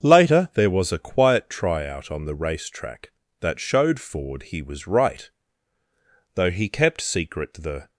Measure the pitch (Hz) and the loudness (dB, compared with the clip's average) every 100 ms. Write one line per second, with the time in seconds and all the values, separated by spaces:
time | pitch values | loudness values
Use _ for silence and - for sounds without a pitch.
0 | 143 170 170 160 180 - 104 92 87 82 | 8 8 8 4 4 2 2 2 -2 -6
1 | - - 131 120 _ - 92 80 71 69 | -4 2 4 4 _ -6 -2 -2 -4 -10
2 | - 76 76 76 80 80 - - 58 60 | -10 -8 -6 -4 -4 -4 -8 -12 -14 -14
3 | - _ _ _ - - - 131 156 147 | -20 _ _ _ -6 -6 -2 0 2 -2
4 | - 78 69 67 - 80 69 71 87 110 | -6 -10 -8 -12 -10 -10 -10 -12 -2 0
5 | 135 - - _ _ _ _ _ _ _ | 0 -4 -20 _ _ _ _ _ _ _
6 | _ _ _ - 90 90 107 - 160 - | _ _ _ -2 0 0 -4 0 0 0
7 | - 95 80 - 76 - 78 69 - | -6 -4 -4 -8 -10 -10 -10 -10 -12